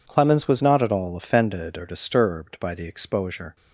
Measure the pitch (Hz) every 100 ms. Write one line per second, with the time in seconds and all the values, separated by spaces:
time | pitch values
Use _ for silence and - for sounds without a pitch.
0 | _ - 147 151 - 131 143 143 117 101
1 | 90 87 - 120 110 95 82 80 87 85
2 | - 127 107 82 80 - 87 85 85 -
3 | - 107 92 - 85 _ _